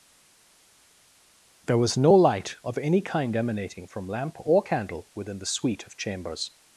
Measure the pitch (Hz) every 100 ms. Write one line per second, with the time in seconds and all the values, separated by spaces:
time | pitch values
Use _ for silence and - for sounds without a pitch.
0 | _ _ _ _ _ _ _ _ _ _
1 | _ _ _ _ _ _ - 120 117 127
2 | 143 190 165 101 - - 123 123 147 185
3 | 190 165 127 113 117 107 95 - 87 107
4 | 92 110 147 - - 180 202 151 98 82
5 | - - 101 98 95 - 131 101 - -
6 | 110 95 85 80 - _ _